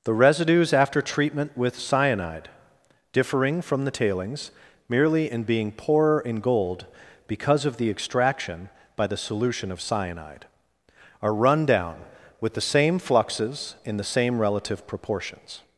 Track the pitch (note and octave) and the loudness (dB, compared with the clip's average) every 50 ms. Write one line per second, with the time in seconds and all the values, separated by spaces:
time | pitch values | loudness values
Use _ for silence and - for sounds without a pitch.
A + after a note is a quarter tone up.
0 | _ A#2 A2+ A2 B2+ C#3 D#3 D#3+ E3 D#3+ E3+ F3 E3+ - D3+ C3+ C#3 - - D3 | _ 0 4 6 6 6 6 6 2 4 4 4 4 4 6 4 4 4 2 -2
1 | - - - - C#3+ D3+ - C#3+ D3 C#3+ - B2 B2 B2 - - - - C#3 C3 | -2 0 -2 0 0 0 0 -4 -4 -4 -2 0 -2 0 -2 -4 -2 0 2 2
2 | C#3 C#3 A#2+ G2 F2 E2 D#2+ D#2+ - - - - - _ _ _ _ _ _ _ | 4 2 2 0 -2 -6 -8 -10 -14 -16 -20 -20 -20 _ _ _ _ _ _ _
3 | _ _ - C3+ C3 - - C3+ C3 C3+ D#3 F3+ E3 - D3+ C3+ C#3 C#3 - - | _ _ 0 0 0 2 2 2 2 2 0 -2 -2 -2 -2 -2 -2 -4 -2 0
4 | B2 G#2 F#2+ F#2 F#2 G#2 C#3 D3 - - _ - - - _ _ _ - A#2+ B2 | 0 0 0 -2 -4 -6 -8 -10 -12 -16 _ -20 -20 -20 _ _ _ -2 2 2
5 | D3 D#3 D#3+ D#3+ D#3 - A#2+ A#2 A2 G#2+ A#2 A2+ A2 G#2 G#2 - - - D3+ D3+ | 2 2 2 0 -2 -2 -4 -4 -2 0 0 0 0 -4 -6 -6 -2 0 2 2
6 | D#3 D#3 D3+ D3+ - B2 A2+ A2 G2+ B2 B2+ A2 F#2+ F2+ F2+ F2 - - - - | 4 2 0 0 -2 -4 -6 -2 0 0 0 2 0 -2 -6 -8 -12 -20 -20 -20
7 | - - - _ _ - A2 - - C#3+ D3 D3 B2+ D3 A#2 - A#2+ A2 G2 - | -20 -20 -20 _ _ -8 -8 -4 2 2 2 2 2 -2 -2 0 -2 -2 -2 -4
8 | - - - B2 B2 C3 C3+ - - - E2+ E2 F#2 G2+ _ - - _ _ - | -8 -2 0 2 2 2 0 -2 -8 -10 -10 -12 -14 -18 _ -20 -20 _ _ -4
9 | G#2+ F#2+ G2+ F#2+ - - A2 G#2 A#2+ B2 A#2 - - F#2+ F#2 F2 - - A#2 G#2 | -2 -2 -2 -6 -6 -6 -2 -2 -2 -2 -2 -4 -6 -8 -8 -8 -4 -4 -2 -2
10 | F#2+ F2 F2 E2+ D#2 D2+ C#2+ C#2+ - - _ _ _ _ _ _ _ _ _ - | -2 -4 -8 -10 -14 -16 -18 -20 -20 -20 _ _ _ _ _ _ _ _ _ -20
11 | - - _ _ - G#2+ G#2+ G#2+ A#2 C3 D3 D#3 D#3 C#3 A#2+ G2 F2 E2+ D#2 D#2+ | -20 -20 _ _ -2 0 2 4 4 4 4 4 4 4 2 2 2 -4 -10 -14
12 | F2+ - - - - - _ _ A2+ A2+ - - - - - D3 D3 D#3+ F3 F3+ | -18 -20 -20 -20 -20 -20 _ _ -4 -4 -4 -4 -4 2 2 2 4 4 0 -2
13 | - - C3 A2+ G#2 - - - A2 A#2 C#3+ - - - - - _ B2 G#2 G2+ | 0 4 4 4 4 2 -2 -4 -4 -6 -6 -10 -12 -14 -14 -14 _ -6 -6 -6
14 | G2 - - B2+ A#2+ B2 B2 A#2 G#2+ G2+ G2+ G2+ - - G#2+ - - - - F#2+ | -6 -2 0 0 2 2 0 0 0 0 0 -2 -4 -6 -8 -8 -6 -10 -10 -10
15 | - - G#2+ F#2 - - - - _ - - - _ _ _ | -4 -4 -4 -4 -4 -10 -14 -16 _ -20 -20 -20 _ _ _